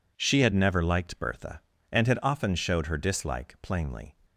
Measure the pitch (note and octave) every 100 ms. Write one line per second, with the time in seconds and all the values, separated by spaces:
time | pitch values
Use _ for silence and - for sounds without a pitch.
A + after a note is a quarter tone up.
0 | _ _ - C#3 B2 G2 G2 F2+ E2+ F2
1 | F2 - A#1 - - - _ _ _ A2+
2 | A#2 A#2 C3+ C#3+ A2 F2+ - E2+ D#2 D#2
3 | F#2 F#2+ D2+ B1 C2 _ - F#2 D2 A1+
4 | A1 _ _